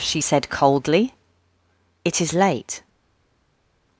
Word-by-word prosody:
She 155 -2 0
said 145 -2 +1
coldly, 150 - +2 0.9
"It 175 +1 0
is 160 -2 -1
late. 195 +3 -1
160 Hz, 90 wpm, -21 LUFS, 140-175 Hz, 0.9 s, coldly